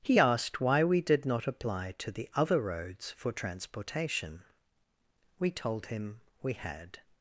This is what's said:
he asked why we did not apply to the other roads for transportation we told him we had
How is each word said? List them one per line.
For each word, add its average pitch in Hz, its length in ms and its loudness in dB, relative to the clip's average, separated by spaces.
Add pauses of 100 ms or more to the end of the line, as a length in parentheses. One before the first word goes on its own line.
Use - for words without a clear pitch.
he 247 160 6
asked 123 440 4
why 135 240 6
we 180 160 4
did 147 240 4
not 123 200 0
apply 95 520 -4
to - 140 -6
the 110 220 -8
other 156 280 2
roads 90 540 -6
for 120 180 -4
transportation 92 1080 -6 (960)
we 180 120 0
told 113 360 -4
him 107 340 -8 (220)
we 131 100 -2
had 82 460 -10 (220)